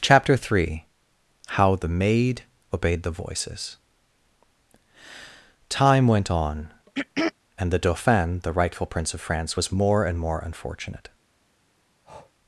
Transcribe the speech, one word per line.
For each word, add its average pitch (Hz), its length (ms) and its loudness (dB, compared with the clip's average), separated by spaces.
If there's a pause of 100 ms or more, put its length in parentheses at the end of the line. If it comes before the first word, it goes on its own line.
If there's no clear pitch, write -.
CHAPTER 139 320 6
three 82 500 -2 (600)
HOW 98 300 2
THE 87 120 -6
MAID 110 540 0 (320)
OBEYED 85 300 -2
THE 85 80 -4
VOICES - 680 -10 (1900)
TIME 135 380 4
went 104 240 2
on, 76 400 -2 (880)
and 90 100 -2
the 90 80 2
Dauphin, 90 640 2
the 87 100 -4
rightful 87 360 -2
Prince - 260 -6
of 78 80 -12
France, 80 380 -4
was 90 160 -4
more 101 320 2
and 87 120 -2
more 80 220 -4
unfortunate. - 680 -12 (1400)